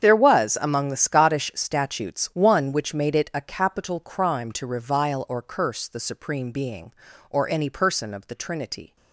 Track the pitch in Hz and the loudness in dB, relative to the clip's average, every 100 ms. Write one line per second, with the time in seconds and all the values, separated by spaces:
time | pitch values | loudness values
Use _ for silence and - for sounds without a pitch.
0 | 214 220 277 175 107 - 147 143 143 135 | 6 8 8 6 2 -2 0 0 0 -2
1 | - 156 156 151 - - - 147 139 - | 4 6 6 2 -4 -6 -4 -2 -2 -4
2 | 98 - - 175 208 190 139 143 143 151 | -8 -8 -8 2 4 4 2 -2 -2 -2
3 | 147 151 151 143 - - 190 - - 170 | 0 0 -2 -6 -8 -2 -2 -2 -6 -8
4 | - - 185 139 117 - 127 123 117 143 | -8 -2 -2 -2 -4 -8 -6 -8 -2 0
5 | 147 135 - 123 - - 160 110 - 120 | 0 -2 -4 -8 -6 -4 -4 -4 -10 -10
6 | - 120 - 190 123 123 135 101 82 _ | -8 -10 -6 -6 -4 -4 -6 -8 -16 _
7 | - - _ 139 - 160 143 - - - | -20 -20 _ 0 2 0 -2 0 0 0
8 | 110 101 - 120 - 165 120 - 80 _ | -6 -10 -12 -12 -8 -8 -6 -10 -14 _
9 | _ | _